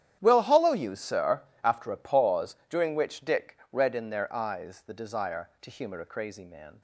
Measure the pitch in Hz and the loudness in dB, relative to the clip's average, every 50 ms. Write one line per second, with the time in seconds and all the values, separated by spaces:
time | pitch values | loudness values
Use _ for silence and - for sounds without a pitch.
0 | _ _ _ _ 185 220 247 240 202 226 285 311 330 339 285 196 127 101 95 - | _ _ _ _ 4 6 6 6 6 6 6 6 6 4 2 0 -2 -6 -6 -8
1 | - - 120 90 73 73 139 143 - _ _ _ - 113 117 - - 113 101 - | -8 -2 -2 0 2 2 0 0 -2 _ _ _ 0 0 0 0 -4 -8 -8 -8
2 | _ - 143 139 123 101 90 85 87 92 - _ _ _ - 170 170 160 151 156 | _ 2 4 4 6 6 2 0 -2 -4 -10 _ _ _ -2 0 0 0 0 -2
3 | 143 - - - - 156 147 - - - _ _ - _ - 127 135 131 120 120 | -2 -2 -4 -10 -2 0 0 0 -2 -6 _ _ -20 _ 0 0 0 2 0 -4
4 | 113 110 107 104 101 - - 117 113 107 101 90 85 85 95 - _ - 104 98 | -6 -4 -4 -4 -4 -4 -4 -6 -4 -4 -6 -8 -10 -14 -16 -18 _ -18 -12 -12
5 | 113 101 113 110 98 90 82 85 85 _ _ _ - - - - 123 104 95 85 | -10 -6 -6 -4 -4 -4 -6 -8 -10 _ _ _ -20 -20 -14 -12 -10 -10 -10 -10
6 | 82 _ - 117 107 107 98 107 92 87 85 76 76 73 - - | -12 _ -8 -8 -8 -8 -10 -14 -18 -18 -18 -18 -18 -20 -20 -20